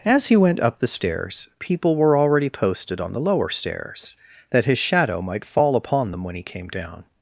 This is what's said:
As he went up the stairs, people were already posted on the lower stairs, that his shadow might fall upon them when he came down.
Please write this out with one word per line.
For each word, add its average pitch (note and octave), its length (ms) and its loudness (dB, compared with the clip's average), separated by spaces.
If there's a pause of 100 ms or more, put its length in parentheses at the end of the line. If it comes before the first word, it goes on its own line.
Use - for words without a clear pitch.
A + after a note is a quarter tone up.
As C4 240 4
he A#3 80 6
went F#3 240 6
up A#2 200 0
the B2 80 0
stairs, - 600 -4 (100)
people F3 360 0
were D3+ 220 4
already D3 320 2
posted F#2+ 500 -2
on F2+ 140 -6
the A2 60 -4
lower D#3+ 300 0
stairs, - 680 -6 (340)
that B2 160 2
his C3 120 2
shadow A2+ 440 0
might F#2 220 -6
fall C#3+ 320 0
upon A#2+ 360 -2
them F2+ 140 -8
when F2+ 120 -8
he F2+ 80 -10
came F2+ 240 -12
down. E2+ 360 -10 (180)